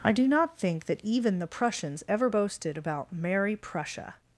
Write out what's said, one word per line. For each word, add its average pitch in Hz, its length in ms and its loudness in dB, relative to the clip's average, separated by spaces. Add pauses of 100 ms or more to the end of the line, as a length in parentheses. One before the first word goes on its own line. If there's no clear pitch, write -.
I 202 80 6
do 254 160 4
not 320 300 4
think 170 280 -2
that - 180 0
even 226 340 2
the 175 100 -4
Prussians 165 600 -4
ever 233 220 2
boasted 202 500 0
about 151 340 -4
"Merry 190 460 0
Prussia." - 580 -8 (220)